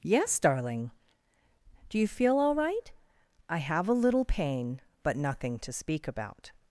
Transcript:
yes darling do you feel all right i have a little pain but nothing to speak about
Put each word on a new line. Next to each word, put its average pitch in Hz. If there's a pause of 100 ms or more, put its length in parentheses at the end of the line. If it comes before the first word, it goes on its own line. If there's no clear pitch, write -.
yes 254
darling 123 (960)
do 220
you 220
feel 254
all 294
right 330 (560)
i 165
have 160
a 233
little 247
pain 131 (220)
but 147
nothing 127
to -
speak -
about - (200)